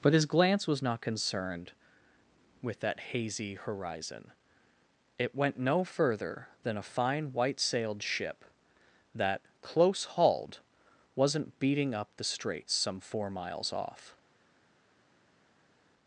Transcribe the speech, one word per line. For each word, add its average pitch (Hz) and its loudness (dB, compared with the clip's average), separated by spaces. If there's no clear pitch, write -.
But 147 6
his 156 6
glance 180 4
was 143 0
not 120 0
concerned 92 -4
with 117 -4
that - -2
hazy 110 -4
horizon; 85 -8
it 123 -2
went 139 0
no 139 4
further 113 0
than 110 -2
a 98 -6
fine 135 -2
white 127 0
sailed 110 0
ship - -4
that, 98 0
close 180 4
hauled, 110 2
wasn't 143 0
beating 139 2
up 104 -4
the - -8
straits - -4
some 95 -2
four 104 -4
miles 90 -6
off. - -8